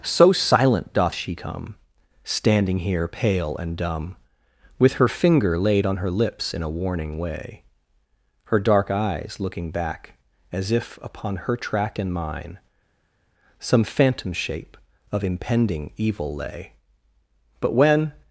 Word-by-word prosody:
So 170 +2 +8
silent 130 - +4
doth - - +2
she - - -5
come, - - -10 0.5
Standing 100 -3 +2
here 85 -2 -1
pale 90 -5 -1
and 85 -1 -6
dumb, 85 +1 -5 0.6
With 130 +1 +6
her 125 - +5
finger 140 - +3
laid 100 +1 +3
on 95 0 0
her 95 0 -3
lips 110 +4 -1
in - - -5
a 80 - -4
warning 80 -2 -4
way; 85 -3 -8 0.8
Her 110 - +2
dark 100 -1 +3
eyes 105 0 -3
looking 85 -4 -6
back, 80 -6 -6 0.4
As 95 +3 -4
if 120 +1 -2
upon 100 -3 -7
her 120 +6 -2
track 110 -2 -3
And 95 -3 -3
mine, 85 +2 -7 1.0
some 120 -3 +3
phantom 130 -5 +1
shape - - -5 0.3
of 105 0 -2
impending 90 -3 -1
evil 105 -10 -2
lay. 75 - -9 0.9
But - - -1
when 150 +4 +5
95 Hz, 140 wpm, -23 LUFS, 85-115 Hz, 1.0 s, So